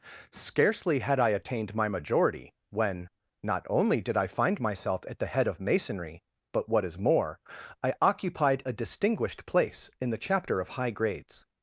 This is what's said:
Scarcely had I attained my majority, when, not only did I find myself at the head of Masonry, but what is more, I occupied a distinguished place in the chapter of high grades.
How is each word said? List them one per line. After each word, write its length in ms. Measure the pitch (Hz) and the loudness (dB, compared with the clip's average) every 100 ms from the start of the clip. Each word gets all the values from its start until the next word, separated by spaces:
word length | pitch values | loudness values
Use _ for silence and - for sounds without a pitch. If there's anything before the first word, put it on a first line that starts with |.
| - - - | -18 -20 -12
Scarcely 640 | - - - 170 220 180 143 | -6 -2 2 2 2 0 0
had 220 | 107 135 | 2 2
I 100 | 117 | 4
attained 460 | 101 - 120 104 | 2 -2 -4 -2
my 120 | 107 107 | 0 0
majority, 680 | 95 76 131 165 78 64 _ _ | -2 0 2 2 0 -14 _ _
when, 360 | 101 107 92 87 _ _ _ | -2 0 -2 -10 _ _ _
not 200 | 107 92 - | -2 -2 0
only 320 | 113 220 135 | 2 4 2
did 160 | 104 107 | 2 0
I 80 | |
find 340 | 98 - 127 190 | 0 0 0 2
myself 420 | 113 101 - 95 - | -2 -2 -2 -2 -4
at 120 | - | -6
the 80 | 98 | -2
head 200 | 131 110 | 2 0
of 120 | 85 | 0
Masonry, 640 | 98 185 - 98 82 80 _ _ _ | 0 0 0 -6 -6 -12 _ _ _
but 160 | 113 107 | -4 2
what 160 | 110 | 2
is 140 | 92 85 | 0 0
more, 420 | 110 156 80 76 - - - - | 2 4 2 -6 -16 -16 -16 -4
I 100 | 131 - | -4 2
occupied 640 | 175 - 185 - 143 135 | 2 2 -6 2 2 2
a 80 | 131 | -2
distinguished 720 | 117 113 - 214 190 107 - | -4 -6 0 0 2 -2 -4
place 460 | - 180 123 - - _ | 0 2 2 -4 -14 _
in 120 | 127 | -4
the 60 | 110 | -2
chapter 440 | - 95 - 95 | 0 -2 2 -2
of 80 | 92 | 0
high 220 | - 127 | -2 -4
grades. 540 | 104 110 92 - - - _ | 0 -2 -2 -10 -16 -18 _